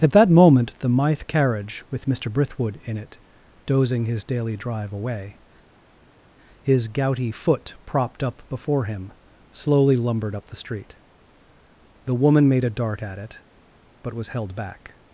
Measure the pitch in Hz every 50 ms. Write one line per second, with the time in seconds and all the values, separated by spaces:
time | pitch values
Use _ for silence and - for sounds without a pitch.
0 | 160 147 - 202 226 190 165 170 180 170 139 127 120 - - - - 123 120 127
1 | 139 151 156 - - - - 160 143 131 113 104 101 107 - - - - 139 127
2 | - 135 131 - - 120 107 139 143 - - - 123 107 101 - - - 110 107
3 | 107 - - - - _ _ _ _ - _ - _ - 135 135 135 117 127 120
4 | 117 113 120 110 - - 131 120 113 113 107 98 - 123 113 110 104 101 104 101
5 | 104 127 120 104 98 101 - - _ _ _ - _ _ _ _ _ _ _ _
6 | _ _ _ _ _ _ _ _ _ _ - _ _ 135 135 127 113 110 107 139
7 | 135 135 135 120 127 113 107 - - 175 147 - - - - - - - - 143
8 | 127 113 - - 139 123 - - - - 131 123 - - 147 139 117 101 107 95
9 | 92 98 - _ _ - _ _ - _ - - - 147 147 143 139 139 135 120
10 | 117 120 117 113 107 104 98 101 - - - - - - 117 101 98 _ - _
11 | _ _ _ _ _ _ _ _ _ _ _ _ _ _ _ _ _ _ _ _
12 | _ 131 127 120 135 147 147 151 147 135 131 127 123 120 107 - 120 110 107 -
13 | 110 101 95 98 101 110 - - _ _ _ _ _ _ _ _ _ _ _ _
14 | - 135 120 117 110 - - 123 110 92 92 107 107 95 95 - _ - - _
15 | _ _